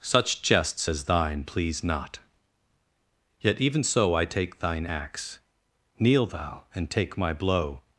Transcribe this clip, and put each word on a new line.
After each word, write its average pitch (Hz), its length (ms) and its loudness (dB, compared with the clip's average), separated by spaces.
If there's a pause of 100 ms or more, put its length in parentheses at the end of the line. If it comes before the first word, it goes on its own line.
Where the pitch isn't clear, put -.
Such - 380 2
jests - 480 2
as 76 180 -2
thine 78 380 2
please 82 400 -4
not; 80 360 -4 (1200)
yet 104 200 2
even 135 220 2
so 98 320 2
I 82 100 4
take 90 340 -4
thine 82 280 -2
axe; 78 540 -8 (600)
kneel 123 280 4
thou, 82 380 -10 (100)
and 87 160 -4
take - 260 0
my 85 160 0
blow." 78 480 0 (180)